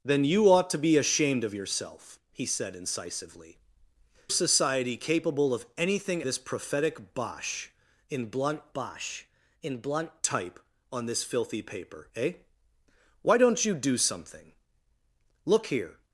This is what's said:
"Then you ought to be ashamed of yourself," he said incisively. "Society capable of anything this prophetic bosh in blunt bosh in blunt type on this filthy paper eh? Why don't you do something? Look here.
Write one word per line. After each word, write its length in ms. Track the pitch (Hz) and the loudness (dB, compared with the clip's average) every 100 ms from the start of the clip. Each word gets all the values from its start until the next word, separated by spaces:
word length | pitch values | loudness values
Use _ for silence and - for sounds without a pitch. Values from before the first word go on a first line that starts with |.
"Then 200 | 123 143 | 2 2
you 280 | 143 196 208 | 4 6 8
ought 200 | 185 180 | 8 6
to 80 | 165 | 0
be 180 | 165 151 | 4 4
ashamed 460 | 127 - 143 127 | 4 2 2 0
of 100 | 110 | -2
yourself," 640 | 101 95 - 85 - - - _ | -6 -6 -6 -6 -14 -20 -20 _
he 160 | - 123 | -8 -6
said 280 | - 107 | -4 -6
incisively. 840 | 92 92 - 87 - 82 85 82 - _ _ - _ _ _ - | -8 -8 -8 -8 -10 -12 -18 -20 -20 _ _ -20 _ _ _ -4
"Society 720 | - 170 - 147 135 123 113 | 0 2 4 4 2 -2 -4
capable 560 | - 165 165 143 143 | 0 2 2 2 2
of 140 | 120 - - | 2 -4 -2
anything 460 | 175 202 - 175 | 0 0 -2 -4
this 160 | 131 123 | -2 -4
prophetic 800 | - 117 - 147 156 147 101 | -6 -8 -2 -2 -2 -4 -10
bosh 580 | - 110 80 - - - _ _ _ _ | -6 -6 -6 -8 -8 -12 _ _ _ _
in 160 | 135 113 | -6 -4
blunt 500 | 127 139 151 - | -2 -2 -2 -8
bosh 540 | 135 113 80 - - - _ _ _ | -8 -8 -8 -10 -10 -16 _ _ _
in 140 | 156 127 | -8 -6
blunt 460 | 131 151 165 _ | -4 -4 -4 _
type 340 | - 127 90 - _ _ _ | -2 -2 -4 -12 _ _ _
on 160 | 123 117 | -6 -4
this 180 | 117 | -4
filthy 380 | - 123 110 110 | -2 -2 -2 -6
paper 460 | - 101 82 80 - | -8 -12 -12 -16 -14
eh? 200 | 113 139 180 _ _ _ _ _ _ _ _ | -4 -4 -4 _ _ _ _ _ _ _ _
Why 160 | - 233 | 4 6
don't 280 | 247 214 214 | 6 6 0
you 80 | |
do 240 | 160 139 123 | 0 2 2
something? 560 | - 90 - 78 80 _ _ _ _ _ _ _ _ _ - | 0 -2 -10 -20 -20 _ _ _ _ _ _ _ _ _ 2
Look 200 | 147 - | 2 2
here. 320 | 131 80 - _ | -4 -4 -14 _